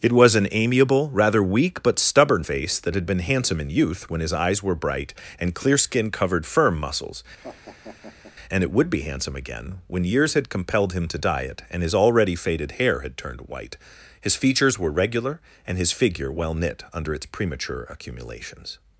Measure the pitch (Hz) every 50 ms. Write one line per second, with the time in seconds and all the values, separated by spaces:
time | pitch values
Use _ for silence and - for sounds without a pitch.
0 | - 117 120 120 123 117 107 107 101 - - 110 113 120 127 127 135 127 135 135
1 | 151 151 135 101 107 107 104 110 98 90 95 117 156 185 - - - 123 - -
2 | - - - 139 147 143 117 87 76 - 73 71 71 - - - - 87 82 98
3 | 85 90 98 90 85 - 135 131 - - 90 80 73 71 78 156 160 80 - -
4 | - - 82 82 80 80 95 76 85 90 101 101 101 98 87 76 80 73 67 67
5 | 71 - - - - - - - 85 90 87 - - 135 139 139 - - - 127
6 | 110 107 - - 101 87 87 85 78 - - - 156 117 85 78 73 69 69 -
7 | - - - - - - - - - 127 - - - - - - - - - -
8 | - - - - - - - - - - 98 95 92 80 87 117 - - - 73
9 | 64 76 69 65 - - 67 67 65 64 60 55 60 - 95 92 - - 90 92
10 | 87 90 110 135 151 151 - 156 135 - - 98 87 - - 107 101 95 92 92
11 | 85 78 - - 80 95 78 67 67 67 - - - - 87 90 85 80 92 95
12 | 101 120 117 117 104 95 85 82 - 92 82 78 73 71 - - 127 123 80 64
13 | 67 65 62 - - 69 60 65 65 - - 62 53 57 - - - - - -
14 | - - - _ - 104 - - - 131 131 - 139 135 113 101 90 78 73 85
15 | 95 117 117 120 117 135 156 - _ - - _ _ - 92 92 90 82 - -
16 | 127 107 85 76 69 67 71 82 82 80 80 80 85 80 - - - - - 85
17 | 78 76 76 71 - - - - 107 85 69 64 - - 67 62 60 - - -
18 | - - 60 60 58 58 57 55 - - - - 90 - - _ _ _ _